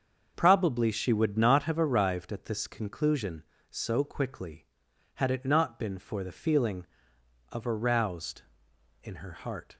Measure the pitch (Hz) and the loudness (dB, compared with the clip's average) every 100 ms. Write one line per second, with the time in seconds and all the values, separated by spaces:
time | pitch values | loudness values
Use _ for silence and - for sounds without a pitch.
0 | _ _ _ - 170 190 175 120 113 - | _ _ _ 2 4 6 4 2 0 0
1 | - 107 107 101 117 139 160 156 156 120 | 0 2 2 4 4 4 2 0 2 2
2 | 95 90 - 104 - 107 - - 104 - | 2 0 -6 -10 -6 -6 -8 -8 -8 0
3 | 151 147 101 80 - _ _ - - 117 | 0 0 -2 -8 -14 _ _ -10 -2 0
4 | 143 - 131 - 85 76 _ _ _ _ | 0 -2 -4 -4 -12 -12 _ _ _ _
5 | _ - 131 131 131 151 165 - 110 95 | _ -4 -2 -2 2 2 0 -4 -6 -6
6 | - 104 92 - - 151 117 92 - _ | -6 -6 -6 -4 2 2 2 -4 -10 _
7 | _ _ _ _ _ 120 120 110 120 120 | _ _ _ _ _ -6 -4 -2 0 2
8 | 107 87 - - - _ _ _ _ _ | 0 -4 -10 -14 -20 _ _ _ _ _
9 | - 82 95 82 120 98 - | -12 -10 -10 -10 -8 -8 -8